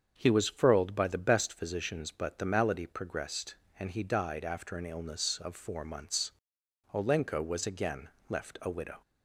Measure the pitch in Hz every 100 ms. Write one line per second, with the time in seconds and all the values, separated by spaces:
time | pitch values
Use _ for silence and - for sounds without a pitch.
0 | _ _ 135 107 101 - 139 104 92 101
1 | 95 90 92 113 - - 85 87 - 85
2 | 78 - 87 - 95 104 113 90 85 -
3 | 90 80 71 - - - _ - 98 98
4 | 98 113 85 78 82 85 - 87 87 82
5 | 82 76 - - 85 90 - 85 78 76
6 | - - - _ _ _ _ _ _ 107
7 | 104 151 135 76 80 87 - 92 90 69
8 | - _ _ 98 - - 95 85 80 -
9 | _ _